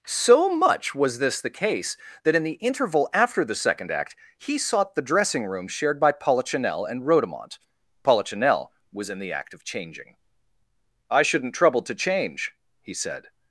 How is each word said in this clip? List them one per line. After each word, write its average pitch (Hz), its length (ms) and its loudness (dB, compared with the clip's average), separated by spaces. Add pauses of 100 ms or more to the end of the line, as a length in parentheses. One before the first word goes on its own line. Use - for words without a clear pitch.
So 294 480 4
much - 400 0
was 131 260 -2
this 131 220 -2
the 123 80 -6
case 151 480 -4 (260)
that 160 120 4
in 165 80 2
the 160 100 -4
interval 233 600 -2
after 202 300 2
the 110 120 -2
second 92 360 -2
act, 73 240 -4 (220)
he - 200 -6
sought 294 380 0
the 156 60 0
dressing 143 440 0
room 95 220 -6
shared 147 320 -2
by 147 120 6
Polichinelle 123 720 0
and 123 180 -8
Rhodomont. 113 560 0 (440)
Polichinelle 107 680 2 (200)
was 101 180 -8
in 95 100 -8
the 95 120 -8
act 71 220 -8
of 82 100 -20
changing. 80 520 -12 (920)
"I 135 140 4
shouldn't 127 320 -2
trouble 143 280 4
to 120 120 -6
change," 139 580 -4 (280)
he 95 120 -14
said. 71 380 -8 (180)